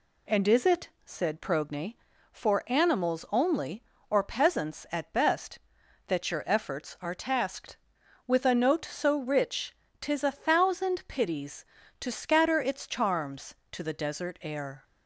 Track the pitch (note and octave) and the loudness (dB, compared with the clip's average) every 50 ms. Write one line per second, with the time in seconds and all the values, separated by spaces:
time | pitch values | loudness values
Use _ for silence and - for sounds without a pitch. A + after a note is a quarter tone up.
0 | _ _ _ _ _ - A3 G3+ F#3+ G3+ A3 B3+ - F#4 F4 E4+ - - _ _ | _ _ _ _ _ 0 0 2 6 6 4 6 6 4 2 2 0 -18 _ _
1 | _ - - - F#3 D#3+ - D#3+ - - F3+ D#3 D3+ D3+ D3+ C#3+ D#3 G#3+ A#3+ _ | _ -20 -4 -2 -2 -2 -2 -4 -2 0 0 0 0 -2 -6 -6 -6 -8 -10 _
2 | _ _ _ _ _ _ _ - - A3 G3+ G3 - - B3 C#4+ E4+ F4+ D4 F#3+ | _ _ _ _ _ _ _ -2 0 2 2 2 0 0 2 2 4 4 2 2
3 | F3+ E3+ E3 D#3+ - - - A#3 D#4 F#4 E4+ F#3 C#3 C3 F3+ A3+ _ _ _ _ | 0 -2 -2 -4 -6 -2 0 2 2 2 2 0 -2 -4 -6 -8 _ _ _ _
4 | _ _ G#3 G3+ G3 - - A#3 C#4 F4 - - D#3 D#3 E3 - - - - E3+ | _ _ 0 0 0 0 0 2 2 2 2 0 -4 -4 -8 -12 -10 -6 -6 -6
5 | D#3 _ - A3+ D4 C4+ D3 - - - - - _ _ _ _ _ _ _ _ | -6 _ -2 2 2 2 0 0 -6 -16 -18 -20 _ _ _ _ _ _ _ _
6 | _ - F#3 F3 - - F3+ D#3 - - F#3+ A3 - - C#3 D3 - - - _ | _ -2 -2 -2 -2 -4 -6 -4 -2 0 0 0 0 -4 -8 -8 -8 -12 -16 _
7 | - E3+ F3+ - - B3+ C4+ B3+ G#3+ F3+ - - - - - _ _ _ _ _ | -8 -8 -8 -6 -4 -2 -2 0 -2 -4 -6 -12 -16 -16 -20 _ _ _ _ _
8 | _ _ - _ _ - B3+ B3+ - C4 B3 A#3+ A#3+ C4 D#4 E4 - - - - | _ _ -20 _ _ 2 2 4 4 4 4 6 6 4 4 2 0 -10 -10 0
9 | - D4 D4 D4 B3+ A#3+ C#4 C4 E3+ - - - - - _ _ _ _ _ _ | 0 2 2 2 0 2 2 2 2 2 -4 -8 -8 -8 _ _ _ _ _ _
10 | - - D4 C#4 - C#4 C4 - - D#4+ D#4+ E4+ F#4 F#4+ F4+ - F#4+ F#4+ F#4 F4 | -4 -4 -2 0 -2 -4 -4 -2 0 2 4 4 4 2 2 0 0 -2 -2 -2
11 | - - - C#4 A3+ E3+ E3 C#3+ C#3+ C#3+ - - - _ _ - - - _ _ | -4 -8 -2 -2 -2 -2 -2 -6 -6 -10 -12 -16 -20 _ _ -20 -20 -20 _ _
12 | - B3+ A#3+ - - - D#4 D#4 D#4+ D#4+ D#4+ D#4 - B3+ C4+ - - - - A3+ | -8 -8 -6 -8 0 2 4 4 6 4 2 2 0 -2 -4 -4 -8 -10 -2 0
13 | A#3+ G3+ F3+ E3 D3 C#3 C#3 C3 - - - _ _ _ - - D#3+ D#3 D3+ - | 0 2 2 0 -2 -6 -8 -12 -14 -18 -20 _ _ _ -12 -8 -6 -6 -4 -2
14 | D3+ D3 D3+ - F3+ F3 - - - D#3 D3+ D3 C#3+ C#3 C3+ C#3 _ _ _ _ | -4 -4 -4 -4 -6 -8 -8 -8 -10 -8 -6 -6 -8 -8 -10 -14 _ _ _ _
15 | _ | _